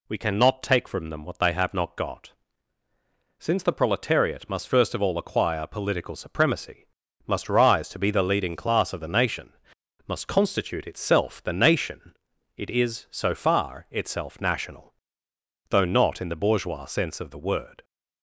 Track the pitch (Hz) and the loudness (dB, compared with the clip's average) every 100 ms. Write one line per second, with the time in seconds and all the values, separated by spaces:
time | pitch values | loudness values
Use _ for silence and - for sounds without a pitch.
0 | _ 107 107 101 127 - - 127 - 95 | _ -4 -2 4 4 4 0 0 2 -6
1 | 80 78 76 - 87 85 92 92 85 - | -6 -8 -10 0 0 2 0 0 -2 -2
2 | 78 64 - _ _ _ _ _ _ _ | -6 -6 -16 _ _ _ _ _ _ _
3 | _ _ _ _ - 185 180 156 120 98 | _ _ _ _ -2 0 0 0 0 0
4 | - 160 95 73 - 95 - 127 113 107 | 2 2 2 -2 -6 -6 2 2 2 2
5 | 98 85 - 120 90 80 78 110 101 90 | 0 0 -2 0 2 0 -6 -4 -2 -4
6 | - 80 - - 156 - - - _ _ | -6 -12 -10 0 0 0 -8 -18 _ _
7 | _ _ - 98 - 104 127 92 78 - | _ _ -4 -4 2 4 6 4 0 -2
8 | 101 101 92 101 92 85 113 117 95 87 | 0 2 2 0 -2 -4 0 2 2 -4
9 | 80 98 123 - 67 _ _ _ _ _ | -2 0 0 -2 -12 _ _ _ _ _
10 | - 90 - - 202 - - 82 85 - | -8 -6 0 2 2 0 -4 -8 -8 -8
11 | - 156 - - - 87 127 160 - 71 | 2 2 2 -6 -6 2 4 2 -2 -10
12 | 85 _ _ _ _ - 101 120 120 113 | -18 _ _ _ _ -12 -4 0 0 -4
13 | - - 92 85 - 165 71 64 - 110 | -10 -2 -2 0 2 2 0 -10 -8 -6
14 | - - 73 - 95 82 - - - _ | -4 -6 -6 -2 -2 -2 -6 -12 -20 _
15 | _ _ _ _ _ _ _ 101 90 110 | _ _ _ _ _ _ _ 2 4 4
16 | 95 - 90 80 101 107 90 76 69 - | 2 0 -8 -2 0 0 -2 -8 -4 -2
17 | 85 - 76 76 85 87 64 - _ _ | -2 -4 -10 -6 -2 -2 -4 -20 _ _
18 | _ _ | _ _